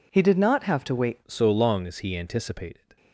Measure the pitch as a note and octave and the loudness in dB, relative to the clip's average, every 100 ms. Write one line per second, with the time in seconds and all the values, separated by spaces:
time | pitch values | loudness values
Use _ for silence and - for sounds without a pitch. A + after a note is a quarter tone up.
0 | _ G3 F#3+ F#3 G3+ C4+ - D3 - B2 | _ 2 4 4 2 2 0 -4 -2 -2
1 | A#2+ - _ - A2 G#2 A#2 G2+ F2+ - | -2 -4 _ 0 2 4 2 0 -4 -8
2 | F#2+ F2+ E2+ A#2 - - E2+ - _ _ | -6 -6 -6 -8 -6 -10 -12 -16 _ _
3 | _ | _